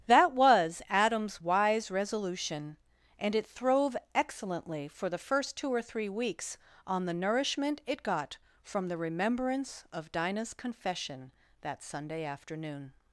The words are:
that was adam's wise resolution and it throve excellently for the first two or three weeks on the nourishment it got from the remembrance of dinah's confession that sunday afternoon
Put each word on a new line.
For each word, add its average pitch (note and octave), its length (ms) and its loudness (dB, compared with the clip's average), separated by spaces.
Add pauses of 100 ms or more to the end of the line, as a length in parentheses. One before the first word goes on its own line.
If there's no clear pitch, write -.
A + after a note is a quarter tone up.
that D4 240 10
was A#3+ 580 6
adam's G#3+ 540 2
wise G#3 500 2
resolution F#3 840 -4 (420)
and G#3 160 -2
it G#3+ 100 2
throve C4 520 2 (180)
excellently F3 720 -4
for F#3 220 -6
the E3+ 100 -4
first - 380 -2
two C#4 160 -4
or A#3 80 0
three G#3+ 280 -6
weeks G#3+ 480 -6 (300)
on F#3 180 -2
the F3 80 -2
nourishment C#4 720 -2
it D4 160 -6
got D#3+ 360 -4 (260)
from F#3+ 240 -4
the F3 100 -4
remembrance A#3+ 920 -2
of D#3+ 220 -10
dinah's G3 400 -4
confession E3+ 800 -8 (280)
that C#3+ 220 -8
sunday D#3 400 -8
afternoon C#3+ 680 -10 (200)